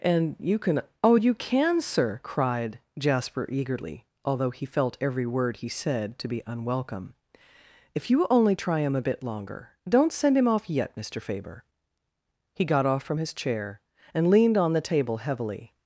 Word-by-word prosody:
"And 165 Hz, -3 st, +2 dB
you 195 Hz, +5 st, +1 dB
can 175 Hz, -9 st, 0 dB, 0.2 s
oh, 225 Hz, +1 st, +9 dB
you 240 Hz, +2 st, +5 dB
can, 310 Hz, +9 st, +2 dB
sir!" 115 Hz, -, 0 dB
cried 120 Hz, -4 st, -2 dB, 0.2 s
Jasper 135 Hz, -3 st, -1 dB
eagerly, 130 Hz, -3 st, -5 dB, 0.2 s
although 135 Hz, -2 st, 0 dB
he 125 Hz, +3 st, -8 dB
felt 135 Hz, -2 st, -1 dB
every 130 Hz, -3 st, -1 dB
word 120 Hz, -2 st, -1 dB
he 120 Hz, -, -8 dB
said 115 Hz, -4 st, -3 dB
to 125 Hz, -, -5 dB
be 120 Hz, -2 st, -5 dB
unwelcome, 120 Hz, -4 st, -6 dB, 0.8 s
"if 150 Hz, -, -4 dB
you 255 Hz, +3 st, +5 dB
will 355 Hz, -, +2 dB
only 225 Hz, -5 st, +6 dB
try 170 Hz, -3 st, -1 dB
him 145 Hz, -2 st, 0 dB
a 135 Hz, -, 0 dB
bit 130 Hz, +1 st, -3 dB
longer. 105 Hz, -3 st, -9 dB, 0.2 s
Don't 280 Hz, -, +5 dB
send 285 Hz, -2 st, +4 dB
him 255 Hz, -, +5 dB
off 220 Hz, -4 st, +1 dB
yet, 135 Hz, -6 st, -2 dB
Mister 110 Hz, 0 st, -7 dB
Faber." -, -, -9 dB, 0.9 s
He 190 Hz, -, 0 dB
got 145 Hz, -5 st, +2 dB
off 135 Hz, 0 st, +1 dB
from 155 Hz, +2 st, -4 dB
his 160 Hz, 0 st, -3 dB
chair, 105 Hz, -5 st, -5 dB, 0.3 s
and 165 Hz, +1 st, +2 dB
leaned 220 Hz, +2 st, +7 dB
on 170 Hz, -4 st, +3 dB
the 160 Hz, -, +2 dB
table 140 Hz, -8 st, -1 dB
heavily. 115 Hz, -5 st, -6 dB
135 Hz, 180 wpm, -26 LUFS, 120-180 Hz, 0.9 s, oh